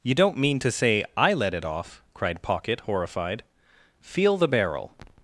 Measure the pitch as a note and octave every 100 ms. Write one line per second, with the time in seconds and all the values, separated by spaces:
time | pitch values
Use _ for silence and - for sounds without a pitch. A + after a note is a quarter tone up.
0 | A#2+ C3 G3 C3 C#3+ C3+ B2+ - A#2+ G#2
1 | - - D3 F#3+ G2 F2 E2 D#2 - -
2 | _ - F#2 E2+ - F2+ - A#2 - G2
3 | F2 F#2+ F2 A2 _ _ _ _ _ _
4 | - - G3+ G3 E3 B2+ F#2 C#2 G1+ -
5 | - -